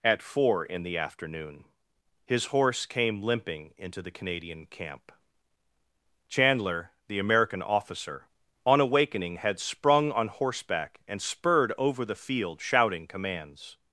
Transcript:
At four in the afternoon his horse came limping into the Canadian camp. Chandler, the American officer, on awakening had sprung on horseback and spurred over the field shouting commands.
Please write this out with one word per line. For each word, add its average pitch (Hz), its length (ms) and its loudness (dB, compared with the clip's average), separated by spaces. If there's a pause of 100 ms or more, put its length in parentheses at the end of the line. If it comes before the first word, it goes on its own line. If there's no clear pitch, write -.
At 110 200 2
four 113 420 2
in 87 160 -6
the 87 160 -4
afternoon 78 680 -8 (600)
his 120 200 0
horse 135 420 2
came 113 340 0
limping 87 560 -4
into 92 240 -10
the 90 100 -12
Canadian 85 540 -10
camp. - 460 -14 (1160)
Chandler, 104 640 0 (160)
the 101 120 -4
American 104 420 2
officer, 101 680 -4 (360)
on 135 140 6
awakening 120 580 2
had 101 240 -2
sprung 147 520 2
on 113 160 0
horseback 98 800 -4
and 98 140 -8
spurred 147 560 2
over 127 280 0
the 104 100 -6
field 98 460 -4
shouting 101 460 2
commands. 92 680 -10 (160)